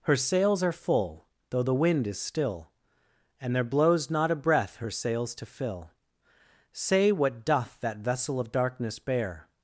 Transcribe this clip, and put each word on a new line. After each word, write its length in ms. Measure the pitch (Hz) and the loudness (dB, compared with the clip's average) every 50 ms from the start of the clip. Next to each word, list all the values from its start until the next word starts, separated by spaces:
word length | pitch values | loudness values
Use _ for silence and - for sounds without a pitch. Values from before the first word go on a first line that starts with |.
| _ | _
Her 120 | - 143 | 2 0
sails 480 | 131 - - 190 185 196 208 208 180 180 | 2 2 0 2 2 4 2 2 2 0
are 80 | 180 | -2
full, 540 | 160 - - - 156 120 98 85 80 82 _ _ _ _ _ _ | -2 -4 -2 0 2 2 2 -2 -6 -14 _ _ _ _ _ _
though 120 | - 127 123 | -2 0 2
the 120 | 131 131 | 2 2
wind 320 | 135 156 175 170 147 117 | 2 2 2 2 2 0
is 120 | 101 98 - | -2 -4 -6
still, 500 | - - - 160 147 120 95 82 80 _ _ _ _ _ _ _ _ _ _ _ _ _ _ _ | -10 -6 -4 -2 -2 -2 -2 -6 -12 _ _ _ _ _ _ _ _ _ _ _ _ _ _ _
And 160 | 131 123 123 | -6 -2 0
there 80 | 127 123 | 0 0
blows 460 | 120 135 143 151 165 170 165 139 131 | 0 2 4 4 4 4 2 0 -2
not 220 | 160 156 156 160 | 0 0 2 0
a 40 | 165 | 0
breath 420 | 147 135 160 160 135 101 - - | 0 2 2 4 4 2 -2 -8
her 140 | - 113 110 | -8 -8 -8
sails 440 | - - - 120 113 117 120 117 - | -8 -4 -4 -2 -2 -2 -2 -4 -6
to 100 | - 120 | -12 -14
fill! 460 | - - - 139 117 98 87 80 82 _ _ _ _ _ _ _ _ _ _ _ _ _ _ _ _ _ | -16 -8 -6 -6 -6 -6 -8 -12 -18 _ _ _ _ _ _ _ _ _ _ _ _ _ _ _ _ _
Say, 380 | - - - 190 190 196 208 | -10 -2 0 2 4 4 4
what 340 | 208 165 143 135 123 117 110 | 4 4 2 0 0 -2 0
doth 320 | 156 151 131 120 - - _ | 2 2 2 0 -4 -10 _
that 160 | - 113 107 | -6 -6 -6
vessel 420 | 107 104 123 127 127 - - 139 | -2 -2 -2 -2 -2 -2 -4 -4
of 140 | 127 123 110 | -4 -4 -2
darkness 480 | - 131 123 127 127 - 120 110 104 - | -2 -2 -2 -2 -2 -4 -6 -6 -6 -8
bear? 500 | _ - 131 123 110 95 85 80 - _ _ _ | _ -2 -2 0 -2 -2 -6 -12 -18 _ _ _